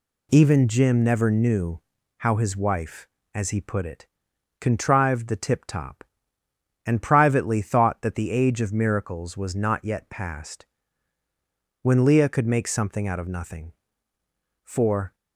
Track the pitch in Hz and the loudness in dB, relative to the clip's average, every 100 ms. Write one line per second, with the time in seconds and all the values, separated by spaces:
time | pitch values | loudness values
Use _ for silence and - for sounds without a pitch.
0 | _ _ _ 147 147 143 123 117 131 120 | _ _ _ 6 6 6 4 2 2 4
1 | 117 117 113 107 120 107 85 82 _ _ | 2 2 2 2 2 0 -2 -8 _ _
2 | _ _ 117 110 110 98 101 92 80 - | _ _ -2 0 -2 -2 -2 -4 -6 -16
3 | - _ _ 101 98 101 - 101 85 - | -20 _ _ -8 -6 -6 -6 -8 -8 -12
4 | - _ _ _ _ _ 127 113 - 135 | -20 _ _ _ _ _ -2 -2 2 2
5 | 135 123 113 110 - - - 90 67 - | 2 -2 -4 -6 -4 -4 -4 -10 -10 -18
6 | - _ _ _ _ _ _ _ - 117 | -20 _ _ _ _ _ _ _ -4 -4
7 | - 147 151 135 113 110 104 123 113 - | 4 4 6 2 0 -4 0 2 2 2
8 | 113 107 107 117 131 117 107 107 110 104 | -6 -4 -2 0 0 0 -4 0 0 0
9 | - 85 85 - 98 95 107 110 107 104 | -4 -10 -10 -8 -6 -2 -2 -2 -4 -8
10 | _ - 90 76 76 - _ _ _ _ | _ -10 -8 -8 -14 -20 _ _ _ _
11 | _ _ _ _ _ _ _ _ 127 127 | _ _ _ _ _ _ _ _ 0 2
12 | 131 151 143 - 113 120 - - 101 104 | 4 4 4 0 0 -2 -2 -4 -4 -4
13 | 101 90 87 90 85 82 80 _ _ _ | -4 -6 -6 -8 -8 -12 -14 _ _ _
14 | _ _ _ _ _ _ _ - 113 101 | _ _ _ _ _ _ _ -2 0 0
15 | 95 _ _ | -4 _ _